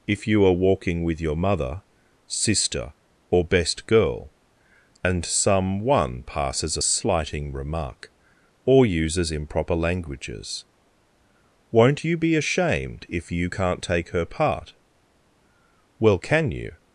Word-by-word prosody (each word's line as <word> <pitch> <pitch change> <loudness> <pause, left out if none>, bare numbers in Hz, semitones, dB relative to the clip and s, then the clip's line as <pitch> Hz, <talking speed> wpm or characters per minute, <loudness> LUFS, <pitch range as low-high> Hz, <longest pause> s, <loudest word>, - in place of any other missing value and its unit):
If 105 0 -2
you 105 -2 +5
are 95 - +6
walking 90 -1 +1
with 85 -1 -3
your 80 -2 -2
mother, 90 -5 -2 0.4
sister - - +1 0.4
or 90 -1 +3
best 85 -1 +1
girl - - +2 0.7
and 90 -2 0
some 95 +1 +2
one 90 - +1
passes - - -3
a - - -1
slighting 75 -2 0
remark 70 +1 -8 0.5
or 130 0 +8
uses 80 -2 -1
improper 80 +2 -3
languages, 85 -5 -5 1.1
won't 120 +7 +5
you 170 +1 0
be 165 0 +2
ashamed 150 - -1
if 85 0 -7
you 90 +1 -2
can't 90 -1 -2
take 85 -1 -2
her 85 - -2
part? - - -2 1.3
Well, 110 -4 +5
can 150 - +1
you? - - -10
90 Hz, 125 wpm, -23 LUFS, 80-105 Hz, 1.3 s, or